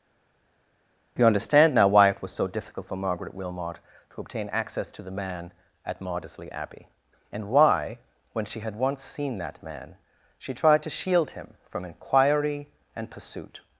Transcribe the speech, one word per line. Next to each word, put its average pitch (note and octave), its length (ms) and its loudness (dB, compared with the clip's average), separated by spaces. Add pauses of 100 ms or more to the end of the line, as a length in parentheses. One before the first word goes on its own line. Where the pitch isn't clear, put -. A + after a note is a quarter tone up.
(1160)
You A#2+ 80 6
understand C#3+ 480 6
now G#2+ 140 6
why G2+ 220 8
it G2 120 -4
was F#2+ 100 -8
so G2 160 -2
difficult G2+ 380 -8
for G2 100 -6
Margaret F#2 380 -4
Wilmot F2+ 460 -6 (340)
to - 80 -10
obtain G#2 300 -8
access A2 420 -4
to - 100 -14
the F#2 100 -10
man F#2 420 -6 (320)
at F#2+ 160 -6
Maudesley F2 500 -8
Abbey; - 360 -10 (440)
and G#2 160 -6
why, A2+ 520 2 (340)
when A2 100 -2
she - 160 -8
had G#2 160 -8
once C3+ 260 -2
seen C#3 360 -6
that D#2+ 260 -8
man, D#2 320 -12 (420)
she - 160 -10
tried D3+ 280 4
to E3 80 -8
shield F3 420 0
him - 220 -12 (160)
from F#2 160 -6
inquiry D3 840 0 (300)
and A2+ 120 -8
pursuit. - 520 -12 (180)